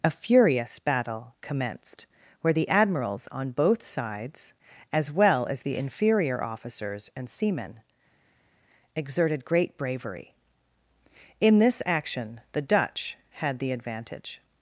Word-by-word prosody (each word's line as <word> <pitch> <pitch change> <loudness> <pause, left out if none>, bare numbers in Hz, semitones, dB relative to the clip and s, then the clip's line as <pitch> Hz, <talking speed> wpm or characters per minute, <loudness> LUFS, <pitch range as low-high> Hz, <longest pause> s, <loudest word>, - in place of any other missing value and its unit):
A 160 - +5
furious 165 - +4
battle 120 -4 -2
commenced 130 -5 -5 0.4
where 165 0 +3
the 160 0 0
admirals 175 - +2
on 135 0 -5
both 220 - +2
sides, 110 +4 -7 0.4
as 150 -1 +1
well 190 -7 +5
as 135 -1 -5
the 135 0 -4
inferior 150 - +1
officers 110 -2 -5
and 125 -1 -9
seamen, 180 - -3 1.1
exerted 155 -1 0
great 170 +1 +1
bravery. 130 - -7 1.1
In 220 0 +8
this 240 +3 +5
action 125 -9 -2
the 150 - -2
Dutch 140 - +1 0.2
had 140 -4 -3
the 130 0 -3
advantage. 115 -2 -9
135 Hz, 120 wpm, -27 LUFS, 120-165 Hz, 1.1 s, In